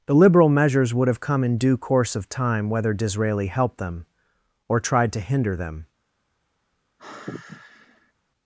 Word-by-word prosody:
The 140 - +1
liberal 175 -1 +8
measures 135 -4 +2
would 130 +1 0
have 125 -3 0
come 140 -2 -2
in 120 -2 -1
due 130 +1 +2
course 125 -1 -1
of 100 -4 -7
time 115 -5 -3
whether 110 0 -2
Disraeli 105 -1 -3
helped 125 +6 -3
them 85 -3 -10 0.6
or 115 +2 +1
tried 120 -2 0
to 110 - -5
hinder 120 -5 -3
them. 80 -2 -11
120 Hz, 140 wpm, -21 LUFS, 105-130 Hz, 0.6 s, liberal